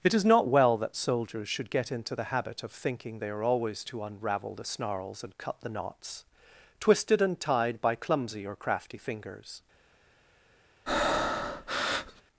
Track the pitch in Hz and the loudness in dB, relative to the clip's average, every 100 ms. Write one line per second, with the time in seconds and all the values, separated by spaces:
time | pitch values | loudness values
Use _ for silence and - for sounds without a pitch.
0 | 180 220 202 233 - 139 127 113 110 - | 4 4 6 6 6 6 6 6 -2 -4
1 | - 120 113 113 104 - 113 139 120 120 | 0 0 -2 -6 -6 -6 -2 -2 -2 -6
2 | 110 120 110 131 107 113 - - 143 120 | -6 -6 -2 -2 -4 -10 -12 -6 -6 -4
3 | 120 110 107 104 113 123 113 104 - 117 | -10 -6 -6 0 2 2 0 -4 -10 -8
4 | 104 101 107 101 104 101 107 - 113 95 | -8 -6 -2 -2 -4 -8 -10 -6 -4 -4
5 | 95 98 98 - - - 117 107 92 - | -6 -10 -12 -10 -8 -6 -6 -6 -8 -10
6 | - - _ _ - - - _ - 202 | -14 -14 _ _ -20 -20 -20 _ 6 6
7 | - 220 196 170 - 123 117 113 113 117 | 6 4 4 2 2 2 2 2 2 2
8 | - 151 120 107 98 101 - 98 - 107 | 0 0 0 -6 -8 -6 -2 -2 -2 -10
9 | - 110 104 98 107 - _ _ _ _ | -8 -8 -8 -12 -14 -18 _ _ _ _
10 | _ _ _ _ _ _ _ _ - - | _ _ _ _ _ _ _ _ -4 0
11 | 640 - - - 587 - - - - - | 2 2 0 -4 -6 -10 -6 -4 -2 -2
12 | - - _ | -6 -20 _